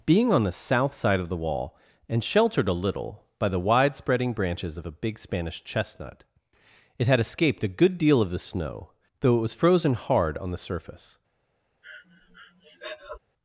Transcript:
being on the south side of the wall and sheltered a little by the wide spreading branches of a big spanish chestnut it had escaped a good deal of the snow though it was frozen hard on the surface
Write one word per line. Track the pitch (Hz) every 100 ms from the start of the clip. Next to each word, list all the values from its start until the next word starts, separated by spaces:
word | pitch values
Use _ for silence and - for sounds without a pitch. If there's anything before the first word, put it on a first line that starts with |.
being | - 180 240
on | 160
the | 98
south | - - 123 139
side | - 110 98
of | 85
the | 87
wall | 80 67 65 _ _ _ -
and | 113
sheltered | - 208 226 180 98
a |
little | 87 95 76 55 107 _ _
by | 104
the | 92
wide | 92 120 143
spreading | 139 - 123 123
branches | 110 90 85 90 78
of |
a | 82
big | 80 113 107
spanish | - 95 82 -
chestnut | - - - - 71 - _ _ _ _ _ _ _ -
it | 120
had | 127
escaped | 110 - 160 -
a | 104
good | 90 180 180
deal | 151 135
of | 95
the | 87
snow | - 95 73 55 - _ _ _
though | 131 120
it |
was | 113
frozen | - 170 180 156
hard | 117 - 123 82 76
on | 92
the | 87
surface | - 85 - - - - _ _ _ _ _ _ - - 180 - - - - _ - _ - 622 - - _ _